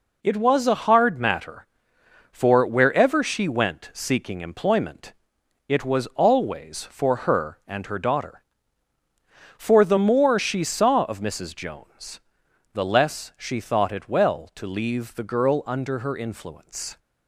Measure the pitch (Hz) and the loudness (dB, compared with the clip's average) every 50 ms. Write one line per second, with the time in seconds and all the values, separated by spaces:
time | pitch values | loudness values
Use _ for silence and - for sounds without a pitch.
0 | _ _ _ _ - 190 208 214 220 247 269 277 240 247 214 - - - 220 233 | _ _ _ _ -4 -2 -2 2 2 4 4 4 2 0 0 0 4 4 4 6
1 | 233 240 170 123 120 113 92 82 - - 80 - - _ _ _ _ _ _ _ | 6 2 0 0 0 0 0 0 -4 -14 -18 -18 -20 _ _ _ _ _ _ _
2 | _ _ _ - _ _ _ - - 123 123 123 123 98 113 127 127 139 - 170 | _ _ _ -20 _ _ _ 2 4 6 6 6 4 2 2 2 2 4 6 4
3 | 233 269 311 311 254 - - - 202 165 120 120 113 92 78 - - - _ - | 2 4 2 -2 -2 -2 -4 -4 -4 -2 0 2 0 0 0 -6 -18 -20 _ -12
4 | - - 135 120 - - 98 90 85 85 85 - - 185 220 214 90 80 73 - | -2 -2 -2 -2 -2 -6 -10 -10 -10 -12 -12 -6 -2 0 0 0 -2 -6 -10 -16
5 | - - _ _ _ _ _ _ _ _ _ _ _ - 139 143 - 131 131 131 | -20 -20 _ _ _ _ _ _ _ _ _ _ _ -2 -2 -2 0 0 -2 -2
6 | 123 - _ - 160 208 254 269 190 110 87 73 - 78 78 - - - - - | -2 -4 _ 2 4 4 4 4 0 -2 -6 -8 -10 -14 -14 -14 -14 -16 -8 -2
7 | 147 131 127 120 - - 135 90 78 76 78 _ _ - 98 101 95 - 104 98 | 0 0 0 0 2 0 0 0 0 -4 -12 _ _ -10 -10 -10 -8 -8 -8 -4
8 | 92 120 139 147 113 82 - - _ _ _ _ _ _ _ _ _ _ _ _ | -2 -2 -2 -2 -4 -10 -16 -20 _ _ _ _ _ _ _ _ _ _ _ _
9 | _ _ _ _ _ _ _ - - - - _ - - 220 220 208 165 196 196 | _ _ _ _ _ _ _ -20 -20 -20 -20 _ 2 6 6 6 6 6 4 2
10 | 196 208 233 269 285 277 240 202 - - - 196 165 - - - 208 240 277 240 | 4 4 4 4 4 2 2 0 -2 -4 -4 -4 -4 -4 0 0 2 2 2 2
11 | 165 - 110 98 104 107 - - 92 80 - - - 85 76 73 - _ _ _ | -2 -2 -6 -6 -6 -6 -6 -6 -10 -12 -12 -12 -12 -12 -12 -14 -20 _ _ _
12 | - - - - _ _ _ _ _ _ _ _ _ _ _ 107 95 92 104 123 | -18 -18 -18 -20 _ _ _ _ _ _ _ _ _ _ _ -6 -4 2 4 4
13 | 147 156 - - - - _ _ - - 127 113 - - 120 110 101 92 104 98 | 4 2 -2 -12 -14 -16 _ _ -10 -8 -6 -8 -4 -2 0 0 0 0 -2 -10
14 | - - 113 165 208 151 87 82 80 - _ - 110 95 95 104 110 117 120 123 | -8 -4 0 2 2 2 0 -4 -10 -18 _ -12 -10 -8 -6 -4 -4 -4 -4 -6
15 | 117 113 - - 113 104 120 120 123 135 147 147 - 123 127 135 131 131 135 127 | -8 -8 -10 -12 -10 -4 -2 0 0 0 0 0 -4 -6 -6 -6 -6 -6 -6 -6
16 | 117 143 135 - 117 117 101 - - 87 76 76 _ _ - - - - - _ | -6 -8 -8 -6 -8 -10 -10 -12 -14 -16 -18 -18 _ _ -14 -14 -12 -14 -14 _
17 | _ _ _ _ _ | _ _ _ _ _